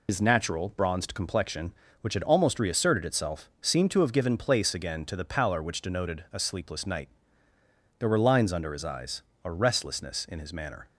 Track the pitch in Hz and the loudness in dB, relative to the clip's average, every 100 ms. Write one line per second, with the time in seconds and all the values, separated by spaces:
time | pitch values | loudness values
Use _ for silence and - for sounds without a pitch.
0 | - 95 104 117 - 82 98 - 95 92 | -2 2 4 4 2 -4 -4 0 2 2
1 | - - 85 110 - 76 85 - _ _ | -4 -6 -2 0 0 -4 -8 -10 _ _
2 | 110 101 - 165 156 - 101 82 180 117 | -4 -2 4 4 4 2 0 2 2 2
3 | 82 - 76 78 - _ - 160 190 196 | 0 -4 -4 -6 -12 _ 0 2 4 4
4 | 151 131 127 117 - 127 92 90 87 80 | 4 2 2 0 2 2 2 -2 -4 -4
5 | 76 92 90 - 117 85 78 - 95 90 | -6 -6 -2 0 2 0 -4 -6 -4 -4
6 | 87 78 - 98 - 95 - 78 - 85 | -4 -6 -10 -6 -4 -6 -8 -8 -6 -6
7 | 69 _ _ _ _ _ _ _ _ _ | -8 _ _ _ _ _ _ _ _ _
8 | 113 110 120 131 107 87 78 73 80 67 | 2 4 6 6 4 0 -4 -6 -6 -8
9 | 62 - _ _ 87 85 123 - 71 - | -10 -12 _ _ -8 0 2 2 -4 -8
10 | 67 - - 82 76 80 76 - - | -8 -10 -8 -10 -8 -10 -10 -12 -18